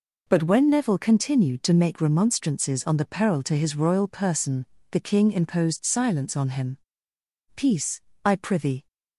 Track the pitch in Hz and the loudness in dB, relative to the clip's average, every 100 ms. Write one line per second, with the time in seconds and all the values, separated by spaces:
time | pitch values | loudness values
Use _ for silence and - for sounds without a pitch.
0 | _ _ _ 180 160 214 294 294 269 185 | _ _ _ 2 4 4 4 2 2 0
1 | - 220 - 285 156 123 - 170 170 - | 4 2 4 2 2 0 2 4 2 0
2 | 156 156 220 - 165 139 - 131 - 151 | 0 2 0 0 -4 -4 -4 -4 -2 -2
3 | 151 - 220 151 - 151 160 147 160 185 | -2 -2 0 0 -2 -2 -2 0 0 0
4 | 196 - 196 160 143 131 127 - _ - | -2 -2 -2 -2 -4 -4 -6 -18 _ -6
5 | - 208 214 196 165 175 165 160 - 247 | 0 2 2 2 -2 0 -2 -2 -4 -2
6 | 247 156 135 143 135 131 127 135 _ _ | -2 -2 -4 -4 -4 -4 -6 -8 _ _
7 | _ _ _ _ _ - 277 175 - - | _ _ _ _ _ -2 0 0 -4 -10
8 | _ _ 202 196 - 180 143 131 _ _ | _ _ -2 -2 -2 -2 -2 -6 _ _
9 | _ | _